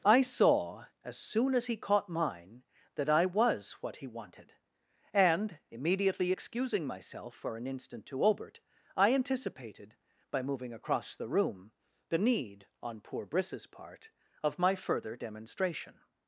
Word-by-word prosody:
I 225 +6 +9
saw, 255 -1 +3 0.2
as - - -9
soon 250 +5 +1
as 250 -1 +2
he 235 -2 -1
caught 205 -1 +2
mine, 125 - -3 0.3
that 145 - -2
I 155 +4 +6
was 215 +6 +2
what - - -6
he - - -9
wanted, - - -13 0.6
and, 190 -2 +4
immediately 185 +7 +1
excusing 210 - -1
myself 95 -6 -8
for 115 - -6
an 120 +3 -7
instant 130 -1 -7
to 135 - -3
Obert, 215 0 +2 0.3
I 200 +6 +6
anticipated, 245 - -3 0.3
by 135 - 0
moving 130 -2 -4
across 115 - -3
the - - -6
room, 100 +3 0 0.4
the 165 - +3
need, 125 - 0
on 115 -3 -7
poor 105 - -7
Briss's 185 - -2
part, 445 - -16 0.3
of 150 -1 0
my 185 +2 +4
further 115 -10 -2
demonstration. 115 - -5
175 Hz, 145 wpm, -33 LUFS, -, 0.6 s, I